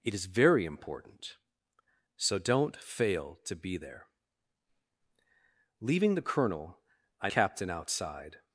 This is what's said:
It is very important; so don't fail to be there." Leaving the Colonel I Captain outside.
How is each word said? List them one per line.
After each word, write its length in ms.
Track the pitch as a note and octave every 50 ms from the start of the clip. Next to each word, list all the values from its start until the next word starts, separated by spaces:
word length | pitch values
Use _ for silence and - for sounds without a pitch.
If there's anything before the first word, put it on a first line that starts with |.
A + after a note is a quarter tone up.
| _
It 100 | A#2 G2+
is 100 | G2 F#2
very 400 | F#2+ F#2 A2+ C3 E3+ F3 A#2+ F2
important; 720 | D#2+ D2 - - - C#2+ B1 - - - _ - - - _ _ _ _ _ _ _ _ _ _ _ _ _ _ _ _
so 220 | - - - G#2 F#2+
don't 360 | F2+ - B2 C3+ D3 D3 -
fail 640 | - - - - - A#2+ G#2 F#2+ E2 C#2+ D2 E2+ _ _
to 100 | - F#2+
be 220 | E2 D#2+ F#2 F2+
there." 300 | E2 D2+ C#2 B1 - - _ _ _ _ _ _ _ _ _ _ _ _ _ _ _ _ _ _ _ _ _ _ _ _ _ _ _ _ _ _ _ _ _ _ _
Leaving 360 | A2 B2 D#3+ F3+ G#3 G#3 G3
the 60 | F3
Colonel 600 | - - - D3+ C3 G#2+ F2 D2+ D#2 E2 - _ _ _ _ _ _ _ _ _
I 100 | - G2
Captain 400 | - A#2 G#2 F#2+ - - G2 F2+
outside. 720 | F2 E2 E2 - - - F#2 D#2 D2+ C#2+ C#2+ D#2 - - _ _